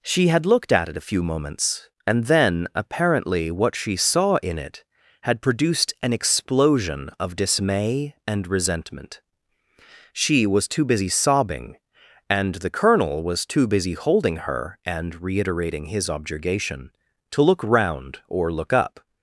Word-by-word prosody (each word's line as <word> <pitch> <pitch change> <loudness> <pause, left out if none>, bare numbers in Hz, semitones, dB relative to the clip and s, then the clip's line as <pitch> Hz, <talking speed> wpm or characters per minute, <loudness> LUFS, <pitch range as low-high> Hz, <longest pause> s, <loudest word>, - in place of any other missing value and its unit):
She 180 -1 +2
had 165 0 +3
looked 240 +4 +3
at 85 -2 +4
it 75 - -9
a - - -12
few 95 -4 -1
moments 80 -3 -3 0.2
and 115 +2 +2
then 115 - +4
apparently 105 - -1
what 90 +5 0
she 105 -3 -3
saw 185 - +4
in 90 -3 -6
it 75 - -12 0.4
had 120 -2 -1
produced 150 +6 +2
an 125 -1 0
explosion 120 - +2
of 90 -2 -5
dismay 105 +9 0
and 100 -4 -4
resentment. 90 -3 -3 0.9
She 130 -8 +3
was 100 +1 +1
too 155 -2 0
busy 110 -8 +1
sobbing 135 - +1 0.5
and 100 -2 +1
the - - -6
Colonel 80 - +3
was 85 0 -2
too 140 -5 +1
busy 95 -4 -1
holding 80 - +1
her 85 - -7
and 85 -1 -6
reiterating 90 -5 -3
his 100 +2 -3
objurgation, 75 -1 -5 0.4
to 145 - 0
look 185 0 +4
round 85 - 0
or 85 - -2
look 80 0 -6
up. - - +1
95 Hz, 145 wpm, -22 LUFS, 85-125 Hz, 0.9 s, at